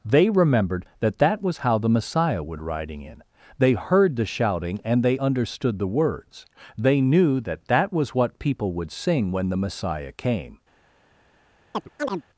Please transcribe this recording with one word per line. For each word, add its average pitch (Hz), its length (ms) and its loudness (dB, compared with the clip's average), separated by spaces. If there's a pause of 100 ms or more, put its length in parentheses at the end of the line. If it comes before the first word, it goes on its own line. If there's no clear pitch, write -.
They 147 260 4
remembered 120 560 2 (140)
that 110 200 0
that 180 220 2
was 185 180 -4
how 117 180 0
the 110 120 0
Messiah 113 540 0
would 78 180 -10
riding 78 420 -8
in. - 180 -18 (380)
They 131 140 4
heard 180 420 2
the 113 100 0
shouting, 95 580 -2
and 117 200 2
they 127 160 2
understood 127 600 -2
the 98 100 -2
words. 123 580 -4 (320)
They 135 240 2
knew 135 400 4
that 85 240 -8
that 160 260 0
was 156 220 -2
what 123 240 0
people 113 340 -2
would 85 200 -6
sing 123 400 -2
when 92 180 -2
the 92 80 -2
Messiah 82 540 -4
came. 98 480 -6 (1800)